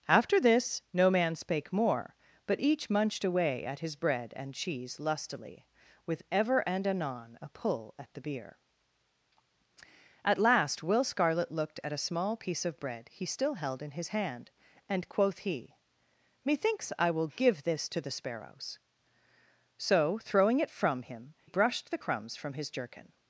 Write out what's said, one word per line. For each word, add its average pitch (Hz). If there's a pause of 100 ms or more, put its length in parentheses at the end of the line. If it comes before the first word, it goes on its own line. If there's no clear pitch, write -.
After 240
this 240 (100)
no 180
man 175
spake -
more, 185 (300)
but 202
each 302
munched 208
away 175
at 131
his 160
bread 131
and 135
cheese 127
lustily, 151 (400)
with 165
ever 220
and 190
anon 131
a -
pull 120
at 135
the 135
beer. 131 (1700)
At 202
last 208
Will 208
Scarlet 170
looked 156
at 147
a 147
small 180
piece 180
of 165
bread 120
he -
still 269
held 135
in 151
his 165
hand, 143 (380)
and 185
quoth 196
he, 160 (680)
"Methinks 370
I 175
will 160
give 190
this 160
to 165
the 139
sparrows." - (1000)
So, 175
throwing 214
it -
from 135
him, 123 (120)
brushed -
the -
crumbs 117
from 139
his 147
jerkin. - (180)